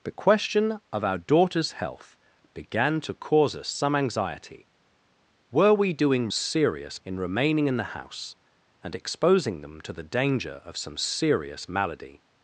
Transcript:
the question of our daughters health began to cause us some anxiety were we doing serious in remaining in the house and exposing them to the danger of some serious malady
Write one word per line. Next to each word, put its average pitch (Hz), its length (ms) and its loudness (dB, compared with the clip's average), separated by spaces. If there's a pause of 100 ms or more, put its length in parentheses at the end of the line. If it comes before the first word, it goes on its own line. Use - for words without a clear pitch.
the - 80 -6
question 214 680 2 (120)
of 104 120 -2
our 95 160 0
daughters 160 540 2
health - 420 -8 (380)
began 127 480 0
to - 120 -8
cause 147 420 2
us 73 120 -10
some 143 280 0
anxiety 107 720 -4 (840)
were 190 220 6
we 196 200 2
doing 131 360 2
serious 85 760 -2
in 92 140 -6
remaining 139 480 2
in 127 100 0
the 101 180 -6
house - 400 -14 (480)
and 85 120 -8
exposing 151 680 0
them 76 200 -14
to - 120 -12
the 82 100 -10
danger 120 640 -2
of 82 120 -12
some 76 200 -10
serious 82 680 -2
malady 82 540 -4 (220)